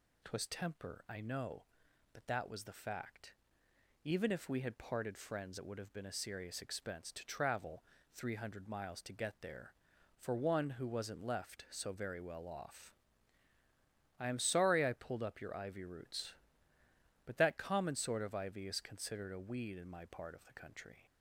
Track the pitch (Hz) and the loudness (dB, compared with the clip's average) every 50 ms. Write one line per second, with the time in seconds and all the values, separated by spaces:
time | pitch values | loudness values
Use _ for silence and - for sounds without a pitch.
0 | _ _ _ _ _ - - 110 - - - - 180 170 156 _ - 90 - - | _ _ _ _ _ -2 0 0 0 -2 -2 0 0 -2 -2 _ -6 -6 -6 -8
1 | - - 113 104 107 113 131 139 123 101 65 - - _ _ _ - - _ _ | -8 -8 -6 -4 0 0 2 2 2 0 -2 -6 -10 _ _ _ -20 -20 _ _
2 | _ _ _ - - - 123 123 - - 110 101 104 - 98 - - 113 104 92 | _ _ _ -10 0 2 2 2 2 0 -4 -6 -6 -8 -12 -6 -4 -2 -2 -2
3 | - - _ - - - - _ _ _ _ _ _ _ _ _ _ _ _ _ | -4 -8 _ -16 -18 -18 -18 _ _ _ _ _ _ _ _ _ _ _ _ _
4 | _ 147 170 185 214 226 196 165 - - 135 127 127 127 113 - - - 123 117 | _ 2 4 4 6 4 2 2 0 2 2 2 2 0 -2 -4 -4 0 0 0
5 | 110 107 101 - - - 113 101 98 92 92 98 - 90 101 98 98 98 - 104 | 0 0 -4 -6 -6 -2 -2 -2 -2 -4 -6 -6 -6 -6 -6 -6 -6 -6 -6 -6
6 | 98 98 92 - - 107 98 95 92 87 - - - - - - _ 110 92 80 | -6 -4 -4 -4 -2 -2 -2 -4 -4 -4 -6 -8 -6 -4 -6 -4 _ -4 -4 -4
7 | - - - - - - - - 147 139 120 104 92 82 78 - _ - - - | -6 -8 -10 -8 -8 -8 0 2 4 4 4 2 0 -6 -10 -10 _ -20 -20 -20
8 | _ _ - - - 120 113 107 113 110 98 101 95 104 107 101 98 92 87 - | _ _ -10 -4 -2 -2 -2 -2 -4 -6 -6 -8 -6 -4 -4 -2 -2 -4 -6 -6
9 | - - 101 104 113 107 - _ - 82 73 62 - - - _ _ _ - - | -8 -10 -2 0 -2 -2 -2 _ -8 -8 -6 -8 -10 -12 -18 _ _ _ -20 -20
10 | - _ - _ - - 123 117 135 165 165 156 147 143 131 120 127 120 113 117 | -20 _ -20 _ 0 0 2 4 4 6 6 6 4 2 0 -2 -2 2 2 2
11 | 110 107 101 78 98 120 120 101 92 - - - - - - - - 104 98 92 | 0 0 -4 -4 0 0 0 0 -2 -6 -12 -16 -14 -10 -6 -4 -2 -2 -2 0
12 | 104 95 90 87 90 87 82 82 85 87 82 71 - - - - - - - _ | -2 -2 -2 -2 -4 -4 -6 -6 -4 -4 -4 -6 -6 -8 -10 -14 -18 -18 -20 _
13 | _ _ _ _ _ _ _ _ _ _ _ _ _ _ _ _ _ _ _ _ | _ _ _ _ _ _ _ _ _ _ _ _ _ _ _ _ _ _ _ _
14 | _ _ _ - 127 123 127 123 - - - 170 185 190 180 160 147 127 117 _ | _ _ _ -2 0 0 2 4 4 6 8 8 10 10 10 8 8 6 4 _
15 | - - 131 113 113 104 - - 101 98 - 95 98 101 95 98 92 87 87 85 | -2 -2 0 0 0 0 -2 -4 -4 -4 -2 -2 -4 -4 -4 -4 -6 -6 -6 -8
16 | - - - - - - - - - _ _ _ _ _ _ _ - _ _ _ | -8 -4 -4 -4 -4 -4 -10 -16 -20 _ _ _ _ _ _ _ -20 _ _ _
17 | _ _ _ _ _ - 120 - 160 151 - - - - 190 202 185 165 139 - | _ _ _ _ _ -8 6 8 8 8 8 0 0 2 4 4 4 4 2 2
18 | - - 117 110 107 104 104 98 98 98 98 101 95 98 95 - - - 107 - | 2 2 2 2 2 0 0 0 -2 -2 -4 -4 -4 -2 -2 -4 -4 -6 -8 -6
19 | - - 110 104 101 95 95 92 95 104 120 123 117 107 95 90 87 90 90 85 | -4 -4 -2 -2 -2 -4 -4 -6 -4 -2 -2 -2 -2 -2 -4 -6 -6 -6 -8 -8
20 | 85 - - - 85 85 82 87 - - - - - 80 - - - - - - | -8 -10 -8 -6 -6 -6 -8 -10 -16 -16 -14 -14 -14 -12 -12 -12 -12 -12 -16 -18
21 | - - _ _ | -20 -20 _ _